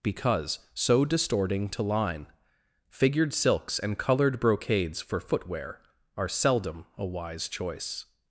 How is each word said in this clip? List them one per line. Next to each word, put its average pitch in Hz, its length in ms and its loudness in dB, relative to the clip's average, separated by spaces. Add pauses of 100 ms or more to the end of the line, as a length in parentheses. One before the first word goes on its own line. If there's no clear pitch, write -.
Because 101 560 0 (140)
so 127 320 4
distorting 101 640 0
to - 140 -4
line, 101 440 -2 (600)
figured 143 460 2
silks - 440 2
and 104 220 -2
coloured 135 400 2
brocades 101 640 2
for - 180 -4
footwear - 600 -4 (360)
are 95 120 -2
seldom 95 560 0 (120)
a 104 80 -2
wise 85 420 -6
choice. - 580 -6 (240)